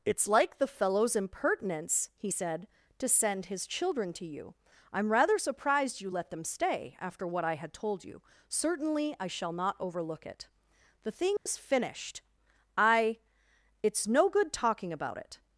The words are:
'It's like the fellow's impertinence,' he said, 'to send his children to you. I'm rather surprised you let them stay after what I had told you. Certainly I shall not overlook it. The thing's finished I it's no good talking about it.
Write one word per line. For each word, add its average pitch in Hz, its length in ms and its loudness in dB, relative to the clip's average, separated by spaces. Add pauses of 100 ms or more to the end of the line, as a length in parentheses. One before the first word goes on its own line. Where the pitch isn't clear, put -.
'It's - 240 2
like 226 300 4
the 269 100 2
fellow's 208 480 2
impertinence,' 196 1000 -2
he 202 140 -6
said, 175 400 -4 (300)
'to 254 100 -2
send 196 380 2
his 190 200 -8
children 277 460 -2
to 185 120 -12
you. 139 300 -12 (380)
I'm 208 200 0
rather 330 260 6
surprised 277 680 0
you 190 80 -8
let 180 220 -4
them 160 140 -8
stay - 560 -2
after 180 260 -8
what 175 180 -2
I 165 100 0
had 156 180 -10
told 208 320 -6
you. - 180 -16 (260)
Certainly 302 720 -2
I 190 100 -4
shall 170 240 -4
not 180 280 -2
overlook 165 460 -6
it. - 220 -14 (560)
The 220 80 -4
thing's - 440 -2
finished - 680 -2 (540)
I 226 440 4 (600)
it's 208 260 0
no 285 220 6
good 403 220 2
talking 208 400 0
about 147 240 -4
it. - 240 -12 (180)